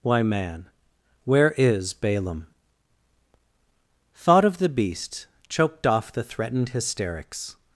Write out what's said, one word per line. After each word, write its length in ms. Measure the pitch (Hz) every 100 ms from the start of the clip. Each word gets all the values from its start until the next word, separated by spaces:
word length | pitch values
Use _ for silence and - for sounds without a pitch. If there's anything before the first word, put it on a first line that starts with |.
Why, 220 | 123 120
man, 460 | 110 104 92 82 90 _ _ _ _ _
where 280 | - 139 151 151
is 360 | 131 101 92
Balaam?" 540 | - 107 101 92 80 82 _ _ _ _ _ _ _ _ _ _ _ _ _ _ _ _
Thought 300 | _ - 180
of 120 | 208 175
the 120 | 180
beast 580 | 127 101 87 - - - _ _
choked 360 | - 160 160
off 260 | 131 110 -
the 120 | -
threatened 460 | - - 113 127 123
hysterics. 840 | 120 - - 92 82 - - - - _